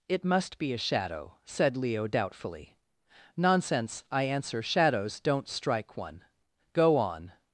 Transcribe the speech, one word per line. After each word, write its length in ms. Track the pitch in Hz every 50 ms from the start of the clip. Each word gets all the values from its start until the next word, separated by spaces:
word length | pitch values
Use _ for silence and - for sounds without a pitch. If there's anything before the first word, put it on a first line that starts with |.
| _ -
"It 160 | 180 185 -
must 320 | 180 185 190 180 - -
be 160 | _ 160 135 123
a 40 |
shadow," 600 | 110 - - 143 113 95 85 82 78 71 - - _ _
said 320 | - - - 170 139 123
Leo 300 | 131 127 123 113 107 110
doubtfully. 720 | 110 107 120 101 92 - - - 101 85 76 71 _ _ _ _ _ _ _ _ _ _ - - - _
"Nonsense," 680 | - 175 185 185 185 175 - 160 123 113 110 - - - _
I 120 | - 135 135
answer, 380 | 135 139 139 - - - 113
"shadows 580 | 110 - - 185 165 156 127 104 98 107 - -
don't 300 | _ 151 139 139 - -
strike 480 | - - - 143 120 110 104 - -
one. 280 | 117 92 80 76 90 - _ _ _ _ _ _ _ _ _
Go 240 | _ 165 165 165 156
on." 360 | 135 110 92 82 82 82 92 - _ _ _